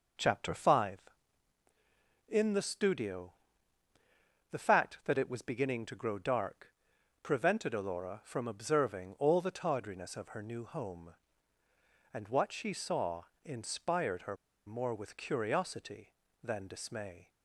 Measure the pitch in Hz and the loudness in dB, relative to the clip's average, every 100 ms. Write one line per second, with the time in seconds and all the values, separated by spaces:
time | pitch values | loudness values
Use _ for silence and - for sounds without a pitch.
0 | _ - - 101 - - 175 139 101 95 | _ 0 2 2 -2 2 6 6 4 -6
1 | - _ _ _ _ _ _ _ _ _ | -18 _ _ _ _ _ _ _ _ _
2 | _ _ _ 220 220 196 - - 202 175 | _ _ _ 2 4 2 0 0 2 2
3 | 104 92 90 _ _ _ _ _ _ _ | -2 -4 -10 _ _ _ _ _ _ _
4 | _ _ _ _ _ 147 - 190 - - | _ _ _ _ _ -2 6 6 6 -4
5 | - 135 135 123 - 117 135 120 110 110 | 2 2 2 -4 -6 0 0 0 -6 -4
6 | 117 101 135 123 98 - - _ _ _ | -4 -2 0 2 0 -6 -20 _ _ _
7 | _ _ - 139 170 220 147 113 98 87 | _ _ -2 4 4 2 -2 -2 -2 -4
8 | 92 104 - 147 117 101 110 151 127 98 | -4 -10 -6 -4 -4 -6 2 4 4 0
9 | 92 98 143 175 180 - 175 135 107 92 | -10 0 4 4 2 -2 -2 -2 -4 -10
10 | 90 - 95 113 107 117 113 160 104 87 | -10 -10 -10 -10 -8 -8 -8 -8 -8 -8
11 | 85 - _ _ _ _ _ _ _ _ | -14 -20 _ _ _ _ _ _ _ _
12 | _ 117 101 131 202 - 220 180 - 165 | _ -10 0 2 2 -2 -4 -6 -2 0
13 | 92 85 - _ - 120 107 - - 175 | 0 -2 -10 _ -10 -10 -8 -6 0 0
14 | 135 90 - 98 _ _ - 113 123 107 | 0 -2 -6 -8 _ _ -10 -4 -2 -4
15 | 101 - - 139 107 160 180 - - 104 | -8 -12 -4 -2 0 0 -2 -10 -12 -16
16 | 104 _ _ _ 120 107 95 - - 113 | -16 _ _ _ -6 -4 -6 -10 -8 -8
17 | 101 87 87 _ | -8 -12 -20 _